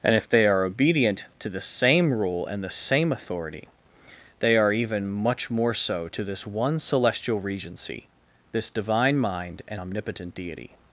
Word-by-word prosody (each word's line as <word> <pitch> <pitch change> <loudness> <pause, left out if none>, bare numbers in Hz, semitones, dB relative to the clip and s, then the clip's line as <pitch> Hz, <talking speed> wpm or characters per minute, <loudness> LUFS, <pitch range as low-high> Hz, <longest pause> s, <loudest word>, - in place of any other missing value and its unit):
And 115 - +5
if 110 - 0
they 115 -2 +6
are 95 -2 +4
obedient 115 - +2
to - - -7
the - - -7
same 145 +4 +4
rule 90 -6 -2
and 100 -1 -6
the 95 - -6
same 155 - +2
authority, 85 -3 -7 0.7
they 115 -1 +5
are 105 -1 +5
even 105 -3 -2
much 120 +5 -1
more 115 0 +1
so 85 -5 -2
to - - -5
this 100 -3 -7
one 120 +9 -1
celestial 120 -6 +1
regency, 100 -1 -7 0.5
this 110 0 -1
divine 115 +6 +1
mind 90 -9 -3
and 105 -3 -9
omnipotent 90 -1 -8
deity. 80 -10 -11
105 Hz, 165 wpm, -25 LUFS, 95-120 Hz, 0.7 s, they